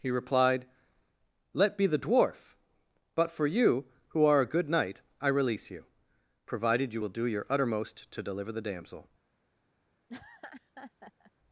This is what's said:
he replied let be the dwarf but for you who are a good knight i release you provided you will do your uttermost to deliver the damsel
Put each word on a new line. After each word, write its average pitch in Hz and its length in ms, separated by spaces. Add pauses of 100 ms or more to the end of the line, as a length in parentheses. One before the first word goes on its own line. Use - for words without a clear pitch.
he 131 100
replied 127 540 (880)
let 196 240
be 196 80
the 151 140
dwarf 180 560 (580)
but 165 160
for - 160
you 151 400 (240)
who 156 140
are 147 180
a 127 40
good 156 240
knight 127 320 (180)
i 143 80
release 135 420
you 82 160 (600)
provided 117 480
you 110 80
will 104 100
do 113 160
your 104 240
uttermost 120 600
to 110 120
deliver 101 300
the 110 80
damsel 90 480 (2500)